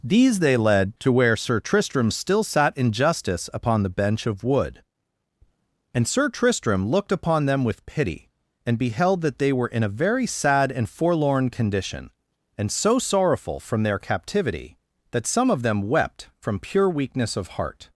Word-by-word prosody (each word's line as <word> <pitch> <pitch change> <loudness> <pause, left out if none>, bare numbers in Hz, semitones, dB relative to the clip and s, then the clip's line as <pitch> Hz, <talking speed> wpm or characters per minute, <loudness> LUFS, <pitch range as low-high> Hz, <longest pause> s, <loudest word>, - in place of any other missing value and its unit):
These 235 +2 +5
they 140 -6 +4
led 105 -2 +2
to 135 - +3
where 120 -2 +5
Sir 110 +1 -1
Tristram 135 - +1
still 195 - +1
sat 150 -5 +2
in 125 -4 +1
justice 110 - -1
upon 115 -3 0
the 95 - -2
bench 100 +4 -2
of 110 -4 -4
wood. 130 +2 -1 1.1
And 120 -2 +1
Sir 280 - +2
Tristram 115 - 0
looked 200 +7 0
upon 165 -5 +1
them 135 -1 +1
with 110 -4 -3
pity - - -5 0.4
and 120 -1 0
beheld 175 +10 +1
that 155 -3 -2
they 140 -1 +2
were 125 -2 0
in 115 -1 -2
a 105 - -1
very 200 - 0
sad 140 - +2
and 125 -5 -4
forlorn 145 -6 +1
condition 100 -6 -4 0.5
and 105 0 -3
so 220 +5 +3
sorrowful 195 -7 0
from 110 -2 -3
their 105 -2 0
captivity 110 - -4 0.3
that - - -3
some 245 +1 +3
of 135 - 0
them 105 -4 -1
wept - - -1
from 100 -3 -4
pure 195 - +1
weakness 130 - -3
of 95 -4 -6
heart. - - -8
130 Hz, 175 wpm, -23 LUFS, 110-175 Hz, 1.1 s, These